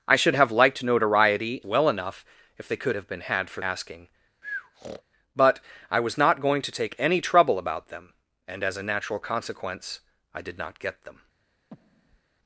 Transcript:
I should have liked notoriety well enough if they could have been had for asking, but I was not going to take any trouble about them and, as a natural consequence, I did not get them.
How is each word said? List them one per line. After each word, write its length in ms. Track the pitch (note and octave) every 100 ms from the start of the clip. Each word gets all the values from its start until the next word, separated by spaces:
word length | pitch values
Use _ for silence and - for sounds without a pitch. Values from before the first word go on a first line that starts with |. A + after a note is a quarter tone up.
| -
I 80 |
should 200 | C3 E3+
have 160 | C3+ C3
liked 320 | A2 C3+ -
notoriety 760 | B2 A#2+ G#2+ G#2 G#2+ G#2 A2+ B2+
well 240 | G2 A#2 D3+
enough 360 | G#2 F#2 - _ _ _ -
if 100 | -
they 80 | A2+
could 200 | C3+
have 120 | G#2 F#2+
been 140 | F2+
had 280 | E2+ G2+ F#2
for 120 | -
asking, 480 | F#2+ F2+ - E2 E2+ _ _ _ - G#5+ - _ - - _ _ _
but 260 | - C3 - - - -
I 100 | A#2
was 160 | A#2 D3
not 240 | D3 D3+
going 220 | C#3 C#3+
to 100 | -
take 220 | - A2+ -
any 220 | D3 F3+
trouble 380 | - F3 D#3 F#2+
about 300 | E2+ D#2 _
them 260 | E2+ F2+ _ _ _ -
and, 160 | F#2+
as 140 | G2 F#2+
a 60 |
natural 360 | G2+ G#2 - G#2
consequence, 840 | - A#2 - - F#2 F#2 - - _ _ _
I 100 | E2
did 160 | F2 E2+
not 200 | D#2+ -
get 260 | G2 -
them. 180 | - - _ _ _ _ _ - _ _ _ _ _ _